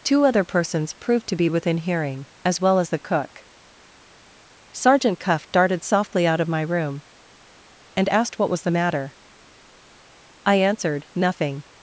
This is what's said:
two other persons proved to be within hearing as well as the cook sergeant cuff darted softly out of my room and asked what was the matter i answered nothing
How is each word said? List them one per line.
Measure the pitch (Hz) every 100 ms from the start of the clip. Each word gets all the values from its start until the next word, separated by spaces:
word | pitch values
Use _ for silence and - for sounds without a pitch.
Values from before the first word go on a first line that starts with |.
two | - 285
other | 277 226
persons | 180 180 165 165 156
proved | - - 240 -
to |
be | 170 170
within | 165 165 165
hearing | 165 170 147 131 135 -
as | 180 175
well | 185 190
as | 170
the | -
cook | - 160 135 - - - - - - - - - - - - - -
sergeant | - 254 277 240 180
cuff | 190 160 -
darted | 185 185 180
softly | - 202 208 185
out | 170 160
of | 165
my | 160
room | 156 175 151 139 - - - - - - - - - -
and | 190
asked | 208 233 -
what | 208
was | 175
the | 180
matter | 170 175 151 135 - - - - - - - - - - - - -
i | 202 196
answered | 190 214 165 147 -
nothing | 175 180 - 147 139 - -